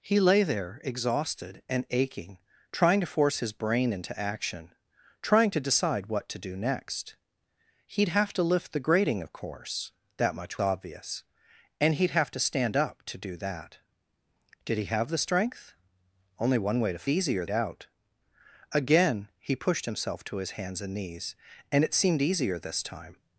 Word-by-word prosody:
He 205 0 +3
lay 195 +1 +7
there, 110 - -2
exhausted 125 - -2
and 130 0 0
aching, 125 -8 -2 0.3
trying 175 +3 +5
to 175 - -2
force 145 -2 +2
his 115 -3 -3
brain 115 +2 +1
into 90 -3 -7
action, 100 -5 -4 0.5
trying 215 0 +6
to 160 - +1
decide 130 -7 +2
what 105 -2 -3
to 105 - -7
do 95 0 -8
next. 125 +6 -3 0.7
He'd 205 -2 +1
have 205 +3 +2
to 180 - +2
lift 175 +1 +1
the 150 - -1
grating, 160 - +3
of 80 - -12
course; - - -6 0.3
that - - +2
much - - -9
obvious. 95 -1 -3 0.6
And 155 +1 +5
he'd 180 +3 +2
have 155 -6 +2
to 130 - -7
stand 125 -3 +1
up - - 0
to - - -8
do 90 -2 -8
that. 95 -3 -7 0.9
Did 115 - -1
he 105 - -1
have 110 +2 0
the 165 - -2
strength? 185 - 0 0.7
Only 125 +3 +3
one 110 +3 0
way 110 - +1
to 85 +6 -10
easier 140 - +1
out. - - -2 0.9
Again 150 - +4
he - - -2
pushed - - 0
himself - - -4
to - - -7
his 95 -1 -4
hands 95 -2 -6
and 95 -1 -6
knees, 90 -4 -6 0.4
and 140 +2 +6
it - - -1
seemed 170 -7 +4
easier 140 - +1
this - - -2
time. - - -12
125 Hz, 170 wpm, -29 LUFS, 100-160 Hz, 0.9 s, lay